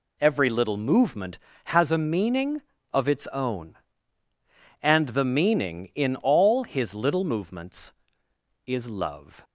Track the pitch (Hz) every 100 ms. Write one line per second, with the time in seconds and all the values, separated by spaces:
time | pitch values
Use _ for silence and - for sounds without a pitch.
0 | _ _ 151 147 131 117 113 104 113 208
1 | 220 107 92 - _ _ - 170 147 160
2 | 156 170 220 262 277 294 _ _ _ 135
3 | 127 143 - 139 127 98 80 - _ _
4 | _ _ _ _ _ _ - _ 147 156
5 | 143 117 131 131 190 208 92 85 95 -
6 | 135 131 127 156 202 247 233 135 117 104
7 | 127 180 190 110 92 90 87 - - _
8 | _ _ _ _ _ _ - 127 120 104
9 | 82 73 73 - -